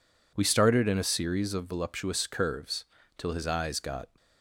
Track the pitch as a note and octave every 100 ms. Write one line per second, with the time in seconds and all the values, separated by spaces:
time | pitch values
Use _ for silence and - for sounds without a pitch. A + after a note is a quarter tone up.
0 | _ _ _ - G2+ - A2 A#2+ G#2+ F#2+
1 | F#2 - E2+ F#2 G2+ F#2+ F2+ F2 E2+ -
2 | F#2+ - - - F2+ C2+ D2 - - _
3 | _ - F2 E2 D#2+ E2 D#2+ D2+ D2+ C2+
4 | - _ _ _